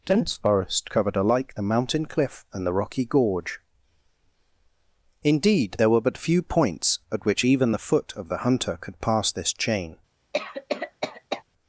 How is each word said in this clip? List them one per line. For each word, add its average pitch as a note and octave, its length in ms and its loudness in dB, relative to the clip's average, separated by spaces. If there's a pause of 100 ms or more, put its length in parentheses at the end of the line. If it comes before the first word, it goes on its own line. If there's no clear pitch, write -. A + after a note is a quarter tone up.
dense F#3+ 320 0
forest - 520 0
covered G2+ 260 0
alike A2+ 400 0
the G#2+ 60 -6
mountain B2 440 0
cliff - 480 -4
and F#2 120 -6
the F2+ 80 0
rocky G#2 320 -2
gorge. A2 540 0 (1600)
Indeed D3 540 2
there A2 120 4
were A2+ 120 6
but A2+ 160 -2
few E3+ 240 0
points - 580 0 (120)
at - 140 -6
which G#2 200 0
even B2 300 4
the G#2+ 60 0
foot - 380 0
of F#2+ 120 -10
the - 100 -4
hunter A#2+ 420 0
could - 240 -14
pass A2 300 0
this - 220 -4
chain. F2+ 440 -4 (1700)